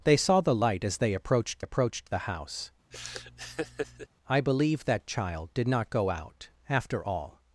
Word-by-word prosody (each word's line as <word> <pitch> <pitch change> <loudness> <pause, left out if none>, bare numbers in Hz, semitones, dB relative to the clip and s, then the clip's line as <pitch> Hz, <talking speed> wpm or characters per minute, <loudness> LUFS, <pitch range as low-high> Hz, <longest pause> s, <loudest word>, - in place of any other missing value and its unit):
They 150 -2 +8
saw 190 +6 +6
the 130 - +4
light 110 -4 +2
as 100 -4 0
they 115 -4 +2
approached 115 +4 0
approached - - -1
the - - -3
house. - - -7 1.6
"I 130 +2 +5
believe 145 +2 +2
that 125 -5 +1
child 85 -2 -5
did 125 -1 0
not 125 -4 +1
go 100 -5 +2
out, 85 -4 -8 0.2
after - - -1
all!" 70 - -5
120 Hz, 160 wpm, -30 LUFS, 95-135 Hz, 1.6 s, They